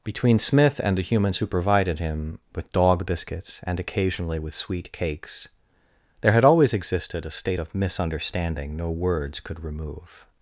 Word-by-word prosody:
Between 110 +1 +2
Smith 145 +5 +6
and 100 -2 +1
the 95 - -1
humans 100 -1 +1
who 110 - -2
provided 95 -3 +1
him 80 -1 -6 0.2
with - - -10
dog 90 0 +4
biscuits 90 -1 -5
and 90 0 -4
occasionally 90 -3 -3
with 80 0 -8
sweet 90 -3 -3
cakes 80 -4 -5 0.7
there 105 - +5
had 115 +2 +5
always 145 -3 +7
existed 95 -5 -3
a - - -9
state 90 -2 -3
of 80 -1 -8
misunderstanding 85 -5 -2
no 85 +1 -5
words 80 -4 -3
could 80 - -12
remove. 75 +1 -11
90 Hz, 160 wpm, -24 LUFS, 80-100 Hz, 0.7 s, always